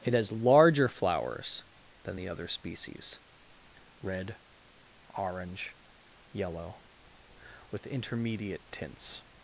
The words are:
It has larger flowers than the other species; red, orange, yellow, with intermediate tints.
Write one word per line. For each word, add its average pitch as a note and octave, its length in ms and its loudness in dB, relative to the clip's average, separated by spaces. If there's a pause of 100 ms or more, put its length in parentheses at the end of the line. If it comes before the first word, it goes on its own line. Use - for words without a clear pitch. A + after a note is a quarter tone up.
It A#2+ 100 2
has A2+ 180 2
larger C3+ 560 8
flowers D2 760 -2 (420)
than F#2+ 120 -6
the F#2 140 -6
other F2 180 -8
species; - 720 -6 (840)
red, F#2+ 340 -6 (800)
orange, F#2 580 -6 (560)
yellow, E2+ 440 -6 (960)
with C3 140 -6
intermediate A#2 760 -4 (100)
tints. - 500 -4 (220)